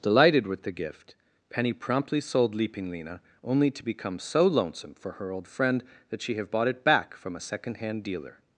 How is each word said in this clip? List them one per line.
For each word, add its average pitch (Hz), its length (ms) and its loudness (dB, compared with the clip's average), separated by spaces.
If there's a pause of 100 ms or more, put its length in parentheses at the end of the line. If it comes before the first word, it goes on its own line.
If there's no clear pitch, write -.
Delighted 127 460 6
with 95 160 -6
the 104 80 -6
gift, 82 440 -10 (360)
Penny 120 220 -2
promptly 143 480 -2
sold 120 340 2
Leaping 107 340 -2
Lena 85 320 -10 (220)
only 139 260 4
to - 140 -8
become 104 340 -6
so 170 300 2
lonesome 90 480 0
for - 180 -12
her 95 160 -8
old 95 180 -8
friend 127 360 0 (260)
that 110 120 -8
she 120 140 -4
have 104 180 -6
bought 113 180 2
it 127 160 -4
back 143 320 2
from 90 180 -10
a 82 60 -10
second - 380 -8
hand 107 260 -6
dealer. 82 340 -8 (180)